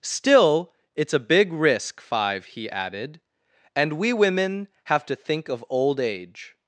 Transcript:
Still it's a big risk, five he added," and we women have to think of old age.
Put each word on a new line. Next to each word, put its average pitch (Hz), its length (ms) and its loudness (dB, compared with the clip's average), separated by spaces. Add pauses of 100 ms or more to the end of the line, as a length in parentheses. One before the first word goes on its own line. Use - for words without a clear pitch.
Still 185 720 2 (220)
it's 151 180 -2
a 147 60 2
big 170 340 2
risk, 151 480 0
five 101 440 -2
he 110 240 -12
added," 98 520 -8 (560)
and 151 180 0
we 214 180 -2
women 196 560 0 (160)
have 151 220 0
to 135 100 -4
think 156 320 -6
of 120 200 -6
old 135 300 0
age. 101 560 -8 (120)